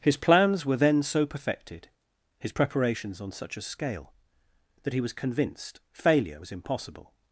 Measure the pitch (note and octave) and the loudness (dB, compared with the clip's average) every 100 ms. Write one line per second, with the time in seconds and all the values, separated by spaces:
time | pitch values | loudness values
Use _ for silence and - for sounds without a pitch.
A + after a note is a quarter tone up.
0 | D3+ C#3 - F3 G3 G3 C#3 B2+ D3 D3 | 2 2 6 6 6 2 0 4 4 4
1 | C#3+ D#3 D3 C3+ - - - D#2+ - _ | 2 0 0 -2 -6 -6 -10 -16 -18 _
2 | _ _ _ _ A2 - C#3 C#3 B2 A2+ | _ _ _ _ -8 -2 0 2 0 0
3 | G#2 F#2 G2 - - - - - D3 F#2 | -6 -8 -10 -10 -10 -10 -10 -8 -6 -6
4 | C2+ _ _ _ _ _ _ _ - B2+ | -10 _ _ _ _ _ _ _ -4 -2
5 | A#2+ - C3 B2 C3 - - - _ - | -4 -4 -4 0 -2 -4 -16 -18 _ 0
6 | E3+ D3+ F2+ D2+ F#2 F#2 - C3 - D2+ | 4 4 2 -8 -12 -12 -6 -6 -6 -14
7 | - _ _ | -20 _ _